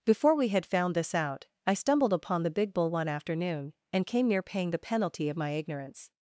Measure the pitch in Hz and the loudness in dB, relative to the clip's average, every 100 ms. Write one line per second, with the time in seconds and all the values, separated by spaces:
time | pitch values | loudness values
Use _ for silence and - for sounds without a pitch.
0 | - 220 294 311 240 196 - 180 180 170 | 4 4 6 4 2 0 0 0 2 0
1 | 165 170 147 135 - _ - 196 - 294 | 0 -2 -2 -6 -14 _ -2 0 2 2
2 | 247 180 - 180 165 165 208 185 165 165 | 4 0 0 -2 0 0 -2 0 0 0
3 | 160 147 - 165 180 156 143 _ _ 190 | -2 -4 -4 -4 -2 -4 -8 _ _ -4
4 | 185 240 254 196 - 202 175 170 - 226 | 0 0 2 0 -2 -4 -2 -4 -2 -2
5 | 185 - 147 156 147 151 151 143 135 - | -2 -2 -4 -2 -4 -4 -6 -8 -10 -16
6 | - _ _ | -20 _ _